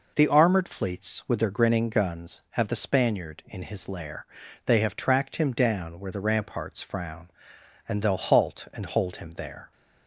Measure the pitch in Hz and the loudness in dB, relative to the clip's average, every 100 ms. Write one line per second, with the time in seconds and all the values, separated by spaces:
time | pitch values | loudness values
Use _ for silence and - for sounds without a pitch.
0 | _ - 147 147 175 185 175 - 98 90 | _ 2 6 8 8 6 0 -4 -4 -2
1 | - - - 113 107 104 117 113 113 107 | -6 -6 -2 2 2 4 4 4 2 0
2 | 92 85 85 - _ - 107 117 - 135 | 0 -4 -10 -12 _ -2 0 0 2 2
3 | 123 101 82 78 - 95 87 104 - 92 | 2 -2 -6 -12 -12 -10 -8 -8 -8 -8
4 | 78 76 - - - - - 113 107 - | -8 -12 -16 -20 -20 -8 2 2 2 -2
5 | - 131 139 - 147 123 120 101 82 85 | 0 0 0 -2 -2 2 0 0 -6 -8
6 | 98 98 104 110 104 92 80 - - 95 | -8 -4 -2 -2 -2 -8 -8 -10 -6 -6
7 | 85 80 87 _ - - - _ - 104 | -6 -10 -16 _ -20 -20 -20 _ -6 -2
8 | 104 95 - 131 80 - - - 90 113 | 0 -2 4 4 4 -8 -14 -10 -2 -2
9 | 92 - 82 82 76 - - _ _ _ | -2 -6 -12 -8 -10 -12 -20 _ _ _